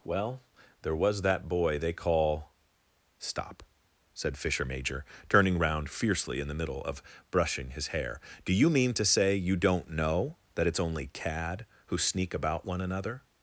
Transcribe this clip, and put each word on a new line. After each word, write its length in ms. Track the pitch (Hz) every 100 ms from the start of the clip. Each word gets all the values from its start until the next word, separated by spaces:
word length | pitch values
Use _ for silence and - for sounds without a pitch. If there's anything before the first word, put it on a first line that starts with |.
"Well, 380 | - 92 110 131 _ _ - _
there 140 | 78
was 260 | 80 98 101
that 260 | 92 92 80
boy 300 | 87 85 73
they 160 | 82
call" 600 | 85 87 82 78 76 - _ _ _ _ _ _ _
"Stop," 440 | - - - - - _ _ _ _
said 240 | - 76 69
Fisher 280 | - -
major, 400 | 67 65 65 69 - - -
turning 280 | 104 95 87
round 300 | 80 78 73
fiercely 500 | - 113 92 - 64
in 80 | 71
the 60 |
middle 280 | 76 80 67
of 240 | - - - - _
brushing 400 | 90 80 - 65
his 160 | 69 -
hair; 340 | 78 62 58 - -
"do 80 | -
you 160 | 95 156
mean 240 | 147 127
to 100 | 117
say 300 | - - 95
you 200 | 98 90
don't 340 | 92 92 90 -
know 480 | 80 78 85 135 - _
that 120 | - 85
it's 120 | 82
only 280 | 82 80 69
cad 580 | - 85 78 82 92 113 _ -
who 100 | 90
sneak 360 | - 95 92
about 320 | - 78 80
one 160 | 101 90
another?" 420 | 92 92 98 131 _ _